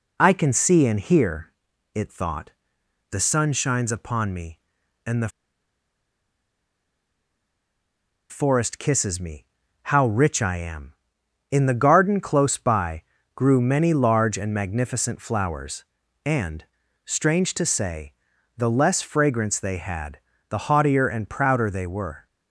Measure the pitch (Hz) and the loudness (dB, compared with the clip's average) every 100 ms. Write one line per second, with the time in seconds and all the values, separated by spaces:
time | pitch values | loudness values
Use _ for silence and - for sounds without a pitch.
0 | _ _ 175 185 151 123 - 175 127 104 | _ _ 4 6 2 2 4 4 4 2
1 | - 170 101 78 - _ _ _ _ 107 | 2 4 4 -2 -12 _ _ _ _ -8
2 | 101 - 87 78 - _ _ _ _ _ | -8 -6 -6 -6 -12 _ _ _ _ _
3 | _ 98 - 156 151 135 139 123 117 110 | _ -4 -2 0 0 -2 -2 -2 -2 -6
4 | - 117 104 92 82 80 _ _ _ _ | -4 -4 -4 -6 -10 -16 _ _ _ _
5 | - 117 110 - _ _ _ _ _ _ | -6 -4 -4 -8 _ _ _ _ _ _
6 | _ _ _ _ _ _ _ _ _ _ | _ _ _ _ _ _ _ _ _ _
7 | _ _ _ _ _ _ _ _ _ _ | _ _ _ _ _ _ _ _ _ _
8 | _ _ _ - 143 127 113 - - 135 | _ _ _ -4 0 2 0 -4 -2 0
9 | 107 90 87 76 _ _ _ _ - 143 | -2 -4 -8 -12 _ _ _ _ 0 2
10 | 127 104 147 - 98 90 85 80 71 _ | 2 2 2 2 -2 -2 -6 -10 -14 _
11 | _ _ _ _ _ 143 131 120 139 170 | _ _ _ _ _ 2 2 2 4 6
12 | 190 202 - 147 139 - - 107 87 80 | 4 0 0 2 2 0 0 0 -2 -8
13 | _ _ _ - 131 131 123 139 170 151 | _ _ _ -2 2 4 2 2 2 2
14 | 117 110 113 95 104 107 98 110 127 117 | 4 4 2 -2 -4 -4 -2 -4 -4 -4
15 | - - - 113 92 76 71 - _ _ | -6 -8 -4 -2 -2 -6 -10 -14 _ _
16 | _ _ 143 156 85 80 - _ _ _ | _ _ -4 -2 -4 -8 -14 _ _ _
17 | - - 156 170 185 - 170 - 98 80 | -10 -2 0 2 0 -2 -4 -2 -4 -6
18 | 71 _ _ _ _ - 120 117 160 185 | -12 _ _ _ _ -4 0 2 2 0
19 | - 151 147 117 107 - 98 92 82 85 | -4 0 0 0 -4 -4 -4 -6 -6 -8
20 | 76 69 _ _ _ 104 - 147 147 135 | -10 -14 _ _ _ -8 0 2 4 2
21 | 127 110 98 - 139 127 110 95 90 98 | 0 -2 -8 -2 0 2 0 -2 -6 -6
22 | 90 69 _ _ _ | -8 -10 _ _ _